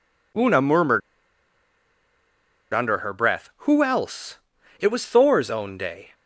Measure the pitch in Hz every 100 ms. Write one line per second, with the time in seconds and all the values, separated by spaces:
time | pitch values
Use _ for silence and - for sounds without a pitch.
0 | _ _ _ 202 247 147 139 160 160 110
1 | _ _ _ _ _ _ _ _ _ _
2 | _ _ _ _ _ _ _ 107 120 101
3 | 104 98 113 92 - _ - 294 269 254
4 | - - - - _ _ _ _ 202 233
5 | - 240 285 214 113 110 101 95 92 87
6 | - _